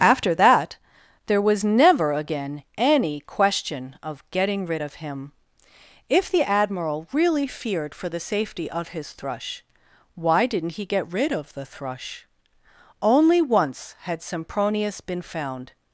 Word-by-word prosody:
After - - +6
that - - +6 0.5
there 205 -1 +3
was 210 0 +2
never 220 - +6
again 145 -1 -5
any 245 - +3
question 150 -6 -1
of 155 -2 -10
getting 195 +1 0
rid 165 -2 -3
of 150 +2 -9
him. 140 -1 -9 0.7
If 375 +1 +2
the 355 -4 +4
Admiral 180 - 0
really 300 -2 +2
feared 175 - -5
for 180 - -7
the 170 -1 -6
safety 210 -6 -4
of 170 +1 -6
his 155 -2 -8
thrush, - - -8 0.5
why 165 +7 +3
did 220 -9 -3
n't 170 - -4
he 205 +4 -8
get 185 -3 -2
rid 270 +10 0
of 150 -1 -6
the 140 -1 -9
thrush? 130 -1 -10 0.8
Only 315 - +6
once 205 - 0
had 165 -2 -6
Sempronius 205 +4 -2
been 180 -1 -6
found 135 -7 -8
180 Hz, 145 wpm, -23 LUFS, 150-215 Hz, 0.8 s, After